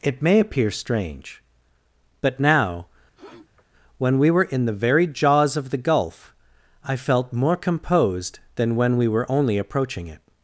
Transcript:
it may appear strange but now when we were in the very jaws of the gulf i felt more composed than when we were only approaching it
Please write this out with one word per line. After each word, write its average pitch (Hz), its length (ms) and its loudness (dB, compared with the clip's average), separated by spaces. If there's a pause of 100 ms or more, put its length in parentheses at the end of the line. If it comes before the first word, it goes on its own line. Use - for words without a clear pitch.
it 139 180 -4
may 175 200 4
appear 135 320 0
strange 87 720 -6 (800)
but 131 180 -2
now 117 460 0 (1120)
when 131 200 2
we 147 120 4
were 175 160 2
in 127 180 -2
the 117 80 0
very 120 340 2
jaws 147 520 2
of 135 140 -6
the 139 60 -4
gulf 123 560 -2 (500)
i 135 120 -4
felt 127 360 0
more 135 240 0
composed 156 840 -2 (160)
than 117 220 0
when 123 200 2
we 120 120 2
were 113 220 0
only 131 280 0
approaching 101 500 -4
it 76 120 -16 (240)